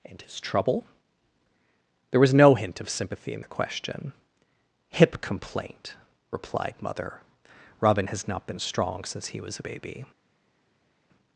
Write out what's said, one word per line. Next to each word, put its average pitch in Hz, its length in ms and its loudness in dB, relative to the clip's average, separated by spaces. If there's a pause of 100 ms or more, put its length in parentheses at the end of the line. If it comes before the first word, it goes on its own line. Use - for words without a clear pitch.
"And - 160 -18
his - 180 -16
trouble?" 127 460 0 (1300)
There 127 80 4
was 135 140 8
no 139 220 10
hint 95 280 -2
of - 80 -8
sympathy - 440 -6
in 53 100 -8
the - 60 -16
question. - 640 -6 (800)
"Hip - 300 6
complaint," - 720 -8 (360)
replied - 480 -6
mother. - 400 -8 (600)
"Robin 104 280 4
has - 200 -6
not 92 180 -6
been 90 140 -10
strong 92 440 -4
since - 240 -12
he 107 120 -10
was 101 200 -10
a - 40 -14
baby." - 440 -12 (1300)